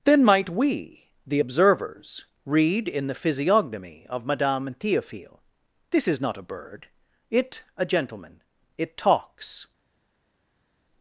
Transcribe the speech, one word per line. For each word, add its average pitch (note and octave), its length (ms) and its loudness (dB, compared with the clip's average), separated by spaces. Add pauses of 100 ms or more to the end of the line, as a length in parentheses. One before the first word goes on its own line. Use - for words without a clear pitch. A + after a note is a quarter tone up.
"Then C#4+ 200 6
might G3 260 4
we, F3 600 -4 (180)
the C#3+ 120 0
observers, C#3+ 880 0 (200)
read D#3+ 440 2
in C#3+ 180 -4
the C3+ 80 -4
physiognomy C#3 920 -2
of B2 160 -8
Madame C3+ 500 -2
Théophile, C#3+ 640 -4 (520)
'This D#4+ 160 2
is C#3 140 0
not A#2 160 -4
a G2 60 -14
bird, F2+ 440 -14 (440)
it B3 320 -2 (140)
a F#3 80 -2
gentleman; A2 580 -4 (340)
it D#3+ 200 -6
talks.' - 680 0 (1300)